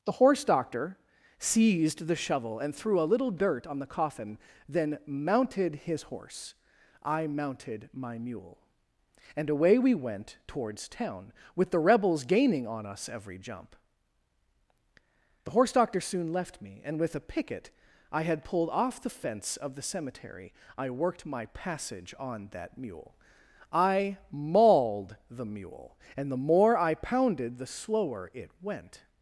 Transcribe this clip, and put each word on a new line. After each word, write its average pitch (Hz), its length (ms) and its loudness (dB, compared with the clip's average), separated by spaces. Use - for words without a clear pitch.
The 190 80 -2
horse 269 300 6
doctor 143 540 0
seized 170 680 4
the 165 80 2
shovel 117 440 -4
and 143 160 -4
threw 208 240 0
a 160 100 2
little 254 220 2
dirt 175 360 0
on 143 120 -6
the 135 80 -6
coffin, 113 500 -4
then 151 380 -2
mounted 170 800 0
his 160 200 -4
horse, - 520 -14
I 156 240 -2
mounted 139 680 -6
my 123 240 -8
mule, 110 420 -10
and 147 140 -2
away 165 300 8
we 254 160 6
went 117 420 -8
towards 110 400 -6
town, 110 460 -10
with 180 160 0
the 180 80 2
rebels 175 460 6
gaining 185 420 4
on 110 180 -6
us 101 240 -10
every 104 280 -10
jump. 98 380 -14
The - 80 -8
horse 233 200 4
doctor 214 300 4
soon 170 300 -4
left 180 300 -4
me, 98 220 -16
and 156 160 -6
with 160 160 0
a 139 60 -4
picket - 500 -6
I 160 120 -2
had 160 220 -2
pulled 170 240 0
off 240 320 -2
the 240 80 -6
fence 113 480 -8
of 135 200 -8
the 139 60 -12
cemetery, 101 680 -10
I 135 140 -4
worked 165 340 -4
my 127 220 -8
passage 107 720 -10
on 117 340 -10
that - 240 -12
mule. 104 400 -14
I 190 460 2
mauled 147 840 4
the 120 160 -10
mule, 101 520 -12
and 139 160 -6
the 131 40 -2
more 175 400 6
I 165 180 2
pounded 160 640 0
the 131 80 -10
slower 143 680 -4
it 107 200 -14
went. 143 420 -12